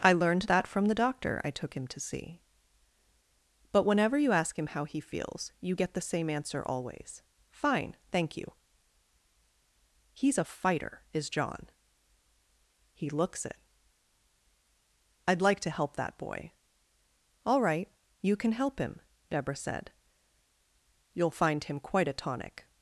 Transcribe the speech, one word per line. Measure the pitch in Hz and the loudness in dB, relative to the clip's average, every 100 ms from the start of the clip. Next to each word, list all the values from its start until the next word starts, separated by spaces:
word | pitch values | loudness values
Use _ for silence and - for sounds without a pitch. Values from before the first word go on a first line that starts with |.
I | 185 | 6
learned | 180 170 180 | 6 4 2
that | - 180 | 4 2
from | - 202 | 2 0
the | 208 | 2
doctor | 220 247 254 151 113 | 4 2 0 -4 -2
I | 147 | -4
took | - 156 | -6 -8
him | 147 131 | -8 -8
to | - | -8
see. | - - - 170 _ _ _ _ _ _ _ _ _ _ _ _ _ | -8 -8 -10 -18 _ _ _ _ _ _ _ _ _ _ _ _ _
But | 202 | 4
whenever | 190 208 220 277 | 6 4 4 4
you | 285 | 4
ask | 180 160 - | 4 2 -4
him | 156 | -6
how | - | -4
he | 147 156 | -6 -6
feels | - - - - - _ | -6 -6 -6 -8 -12 _
you | 180 | -4
get | 185 180 | -2 -2
the | 185 - | -2 -4
same | 175 160 | -2 -2
answer | 151 147 143 | -2 -4 -6
always: | - 131 123 - - - _ _ _ | -4 -4 -6 -12 -16 -20 _ _ _
'Fine, | - 294 220 - - _ | -2 0 0 -2 -12 _
thank | 180 165 - | 0 0 -4
you.' | - _ _ _ _ _ _ _ _ _ _ _ _ _ _ _ _ | -12 _ _ _ _ _ _ _ _ _ _ _ _ _ _ _ _
He's | - 269 262 | 0 2 2
a | |
fighter, | 165 - 180 185 - - _ | 0 0 0 2 -2 -12 _
is | 160 143 | -6 -2
John." | - 135 - - _ _ _ _ _ _ _ _ _ _ _ _ | -2 -2 -6 -16 _ _ _ _ _ _ _ _ _ _ _ _
"He | _ 147 | _ -4
looks | 147 180 - | 0 0 -2
it. | - - _ _ _ _ _ _ _ _ _ _ _ _ _ _ _ _ - | -10 -12 _ _ _ _ _ _ _ _ _ _ _ _ _ _ _ _ 0
I'd | 180 | 4
like | 196 196 | 4 4
to | 165 156 | -2 -2
help | 147 - | -2 -2
that | 123 - | -8 -8
boy" | - - - _ _ _ _ _ _ _ _ _ 214 | -8 -8 -10 _ _ _ _ _ _ _ _ _ 2
"All | 269 | 4
right | 202 156 202 _ _ _ | 4 0 -4 _ _ _
you | 190 208 | 0 2
can | 226 | 2
help | 226 269 - | 2 -2 -2
him," | 135 - _ _ _ | -6 -6 _ _ _
Deborah | 143 139 139 | -4 -2 -6
said. | - - - _ _ _ _ _ _ _ _ _ _ _ _ 175 | -6 -6 -8 _ _ _ _ _ _ _ _ _ _ _ _ -2
"You'll | 170 | -2
find | - 165 147 | 2 2 2
him | - 143 | -4 -8
quite | - 190 147 | 0 2 2
a | |
tonic." | - 147 120 - - - _ | -2 -6 -6 -8 -14 -20 _